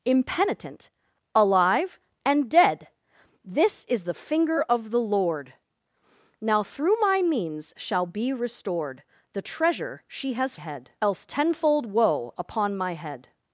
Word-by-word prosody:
Impenitent 260 +10 0 0.5
alive, 195 - +4 0.3
and 285 -3 +3
dead! 350 +3 +5 0.6
This 320 - +1
is 230 -8 -1
the 175 - -3
finger 320 0 +1
of 235 -2 +1
the 240 +2 +2
Lord! 175 - -1 0.9
Now 215 -1 +2
through 310 - +1
my 385 -3 +3
means 165 - -1
shall 180 -3 -1
be 210 +9 -3
restored 180 - -4 0.3
The 195 - -4
treasure 340 - -2
she 270 -2 -4
has 260 +2 -2
head; 145 -6 -11
Else 205 -3 0
tenfold 300 -2 +1
woe 200 - +1
upon 200 +3 -2
my 185 -1 -2
head! 150 -6 -10
220 Hz, 130 wpm, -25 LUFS, 180-295 Hz, 0.9 s, dead